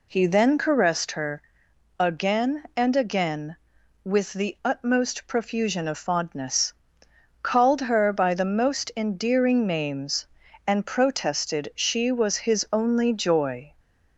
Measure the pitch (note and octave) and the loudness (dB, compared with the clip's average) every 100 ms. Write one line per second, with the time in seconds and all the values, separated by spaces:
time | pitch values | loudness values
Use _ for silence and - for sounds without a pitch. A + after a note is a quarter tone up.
0 | _ F#3+ F3+ G3 A#3+ D4 - C#4 F3 D#3+ | _ 2 4 6 6 4 2 4 2 2
1 | - - D3+ D3 _ _ _ _ _ - | -6 -6 -6 -8 _ _ _ _ _ -2
2 | F3+ D#3+ F#3+ G#3+ B3 D4 - - B3 C4 | 0 0 0 0 0 -4 -6 0 2 2
3 | G#3+ G3 E3 D3+ D3+ E3+ _ _ _ _ | 0 0 0 -2 -8 -14 _ _ _ _
4 | F#3+ G3+ G3 F#3+ G3+ - A#3+ C4 A#3+ B3 | 0 0 0 -4 -4 -2 -4 -2 0 0
5 | B3 - - A#3+ A3 A3+ A3 F3+ D#3+ D3+ | 0 -6 -4 -4 -4 -4 -2 -2 -4 -4
6 | - F3 E3+ C#3+ C3 - - _ _ _ | -2 -2 -2 -8 -4 -4 -4 _ _ _
7 | - _ _ _ - B3+ B3 C#4+ B3 A3+ | -20 _ _ _ -2 4 4 2 0 2
8 | G#3 G3+ F#3 F3+ F#3+ G#3 C4 C#4 - - | 2 2 0 0 0 0 0 -2 -8 -4
9 | G#3+ F3+ A3+ B3+ B3 B3 G#3 E3 D3 C#3 | -4 -2 0 2 2 2 0 -2 -2 -6
10 | C#3 - - _ - - - G3+ G3 - | -6 -8 -8 _ -20 -8 -2 -2 0 0
11 | C4+ - D#3 D3 - D3+ C#3+ - - A#3 | 0 0 -4 -4 -4 -6 -6 -6 -4 0
12 | A#3+ B3 G#3 - - G#3 - G#3+ A#3 A#3 | 0 0 0 0 0 0 0 0 2 2
13 | A#3+ G#3+ F#3 E3 C#3 B2 - _ _ _ | 2 0 2 2 2 -6 -12 _ _ _
14 | _ | _